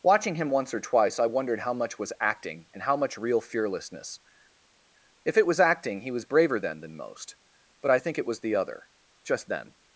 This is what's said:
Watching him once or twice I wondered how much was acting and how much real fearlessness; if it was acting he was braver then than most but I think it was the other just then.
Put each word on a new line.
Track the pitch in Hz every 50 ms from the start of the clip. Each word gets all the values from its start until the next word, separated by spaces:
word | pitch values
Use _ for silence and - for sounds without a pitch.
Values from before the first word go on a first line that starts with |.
| -
Watching | 175 202 208 - 214 165
him | 160 160 143
once | 135 135 127 - -
or | 107
twice | - - - 117 107 95 - -
I | 117
wondered | 117 113 131 135 123 117 104
how | - 123 123
much | 123 117 110 - -
was | 104 - - _
acting | 110 104 107 - - 87 78 85 82 _ -
and | 98 92
how | 131 139
much | 147 143 127 - 107
real | 110 120 120 113
fearlessness; | - - - 113 107 101 95 82 - - - 69 55 - - - _ _ _ _ _ _ _ _ _ _ _ _ _ _ _ _ _ _ _ _ _
if | 160 156
it | 220 208
was | 170 170 170
acting | 180 165 175 175 - 127 101 98
he | 110 131
was | 123 120 107
braver | _ 131 156 170 151 127 104
then | 92 85 78 78
than | 82 80 80
most | 78 62 50 - - - - - _ _ _ _ _ _ _ _ _
but | - 139
I | 127
think | 127 - 170 151 -
it | 123
was | 117 113 -
the | - 113 107
other | 98 92 - - - - _ _ _ _ _ _ _
just | _ - 139 117 - -
then. | 98 73 55 - _ _ _ _ _